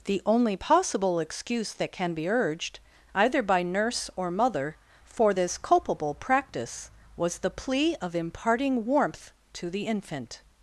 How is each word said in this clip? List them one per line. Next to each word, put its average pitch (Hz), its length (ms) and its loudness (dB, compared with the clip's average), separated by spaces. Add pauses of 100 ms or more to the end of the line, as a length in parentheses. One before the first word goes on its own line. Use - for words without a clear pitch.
The 202 200 0
only 220 320 2
possible 196 600 2
excuse 208 540 -4
that - 180 -4
can 175 240 -2
be 160 120 -4
urged, 185 520 -2 (340)
either 247 300 4
by 185 180 4
nurse 196 540 -2
or 180 160 -4
mother, 175 460 0 (260)
for 208 300 2
this 180 260 0
culpable 160 580 2
practice, - 760 -2 (260)
was 170 220 -2
the 185 120 0
plea 285 460 0
of 170 180 -6
imparting 226 720 0
warmth 233 480 0 (220)
to 175 160 -8
the 196 180 -4
infant. 175 560 -6 (200)